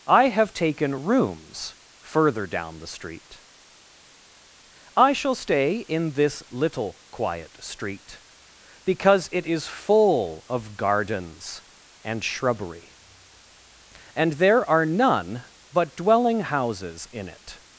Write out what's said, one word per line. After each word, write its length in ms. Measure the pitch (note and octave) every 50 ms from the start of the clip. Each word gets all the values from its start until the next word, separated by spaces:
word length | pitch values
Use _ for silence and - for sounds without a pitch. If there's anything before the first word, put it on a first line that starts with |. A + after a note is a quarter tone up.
| -
I 220 | - D#3+ A3 C4 C4
have 220 | G3 G#3 A3 G3+
taken 440 | - - F3 D#3+ D3+ - D#3 C#3 C#3
rooms 800 | C3+ C#3 F3+ B3 C4+ E3 G2+ F2 D#2 D#2+ - - - - - - - - - - -
further 460 | - - - D#3 D#3+ D3+ A2+ A2 G2+
down 320 | F2 F#2+ F2 E2 E2 E2
the 100 | D#2+ D#2+
street. 540 | - - - - E2+ E2 - - - - - - - - - - - - - - - - - - - - - - - - - - - - - - - - - - - -
I 160 | G3+ A#3+ C#4
shall 240 | C#4 - - C#4 B3+
stay 440 | - - - F3 C#3 C3+ D3 F#3+ A#3
in 320 | A3 - D#3 E3 E3+ D#3+
this 300 | C3+ C3+ D3 D3 C#3+ - - -
little 520 | A#2+ B2 D3 D#3+ - C3+ A2 F#2+ E2+ - - -
quiet 460 | - - A#2 F#2 E2+ E2+ D#2+ - - -
street, 600 | - - - - A2+ G2+ G2+ - - - - - - - - - - - - - - - - - -
because 420 | F#3+ F3+ - - G3 G3 F#3+ D#3 -
it 140 | - F3+ D#3
is 220 | D#3 E3 D#3+ -
full 760 | - - - - - G#3 G#3+ G#3+ G3+ E3 B2 G2+ E2+ - D#2+ -
of 300 | - B2+ B2 A2 G#2+ G#2+
gardens 840 | G#2+ A2 G2 G#2 G#2 G#2 F#2+ A2 F#2+ F2+ E2 E2 D#2+ - - - - - - - - - - - -
and 220 | - G#2+ A2+ A2 -
shrubbery, 760 | - - - C3+ B2+ A#2+ G2+ G#2 E2+ E2 E2+ E2+ - - - - - - - - - - - - - - - - - - - - - - - - - -
and 180 | B2+ E3 E3+ D3+
there 340 | C#3 F3+ F#3+ A3 B3 G#3
are 180 | - D#3 D#3+ D#3+
none 580 | D#3 D#3+ G3+ B3+ B3+ D3 G#2 E2+ F2 G#2+ B2 - - - - - -
but 260 | - F3 E3+ D3+ -
dwelling 420 | - E3+ G#3 A3+ A#3 B3 A#3 A#3 A3
houses 680 | E3+ - C#3+ C#3+ B2+ A#2+ A2 F#2 F#2+ E2+ E2 E2 - -
in 160 | - A2 G2
it. 320 | F2+ - - - - - - - - -